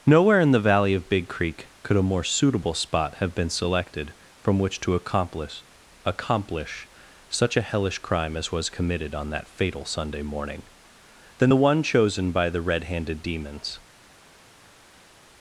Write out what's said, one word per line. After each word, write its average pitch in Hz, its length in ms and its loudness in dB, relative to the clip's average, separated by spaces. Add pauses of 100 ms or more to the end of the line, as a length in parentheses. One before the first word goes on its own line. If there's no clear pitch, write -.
Nowhere 185 340 8
in 160 100 6
the 127 100 6
valley 101 360 4
of 90 140 -4
Big 92 200 0
Creek - 380 -6 (160)
could 101 140 2
a 95 40 4
more 95 220 0
suitable 101 500 0
spot 80 420 -4
have 90 200 -4
been 85 160 -2
selected 87 640 -4 (280)
from 98 160 2
which 95 220 0
to 92 160 0
accomplish 87 680 -4 (400)
accomplish 95 840 -4 (400)
such - 260 -2
a 120 60 4
hellish 101 380 -2
crime 80 360 -4
as 80 160 -6
was 82 200 -4
committed 82 420 -4
on 73 160 -6
that 73 180 -8
fatal - 380 -4
Sunday 76 380 -6
morning, 73 440 -8 (680)
than 127 140 4
the 135 60 6
one 143 280 4
chosen 101 480 2
by 87 180 0
the 87 120 -2
red 85 240 -2
handed 82 400 -6
demons. 76 560 -8 (1600)